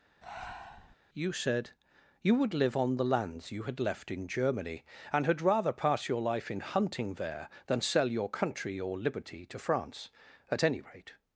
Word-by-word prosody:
you 175 +5 -2
said, 120 -7 0 0.5
"You 205 +5 +7
would 255 -8 +2
live 135 -5 +3
on 130 -1 +2
the 130 - +1
lands 110 -11 0
you 105 +2 -6
had 130 +1 -6
left 125 - -2
in 95 -1 -6
Germany, 115 -10 -1 0.3
and 145 0 +3
had 165 -1 +3
rather 205 +5 +4
pass 150 -2 +1
your 115 - 0
life 115 -1 -1
in 100 - -4
hunting 125 - -1
there - - -6 0.2
than - - +1
sell 125 - +4
your 110 -4 -1
country 95 -1 -3
or 95 0 -3
liberty 85 -2 -4
to - - -10
France - - -2 0.4
at - - +1
any - - +4
rate!" - - -18
125 Hz, 175 wpm, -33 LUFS, 100-150 Hz, 0.5 s, You